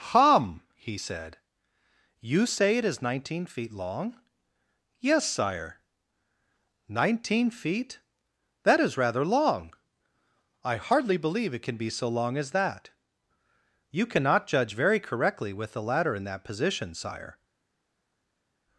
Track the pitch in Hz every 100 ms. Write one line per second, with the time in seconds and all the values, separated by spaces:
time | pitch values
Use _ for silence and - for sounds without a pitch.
0 | - 226 285 247 104 78 _ _ - 101
1 | - 85 80 - _ _ _ _ _ _
2 | _ _ 113 160 240 - 196 226 220 -
3 | 123 131 135 165 175 - 117 104 90 107
4 | 214 240 _ _ _ _ _ _ _ _
5 | 254 311 - - 101 90 80 - _ _
6 | _ _ _ _ _ _ _ _ - 107
7 | 160 226 - 220 240 - 156 208 254 -
8 | _ _ _ _ _ _ 196 311 233 131
9 | 120 117 156 247 302 113 82 - _ _
10 | _ _ _ _ _ _ 123 117 - 269
11 | 247 185 156 202 214 120 - 113 110 -
12 | 120 117 120 135 135 190 190 101 - _
13 | _ _ _ _ _ _ _ _ _ 151
14 | 233 160 135 190 - 143 117 98 165 214
15 | - 117 165 - 107 98 110 117 110 139
16 | 170 101 98 95 - 104 165 - 92 82
17 | - - - - _ _ _ _ _ _
18 | _ _ _ _ _ _ _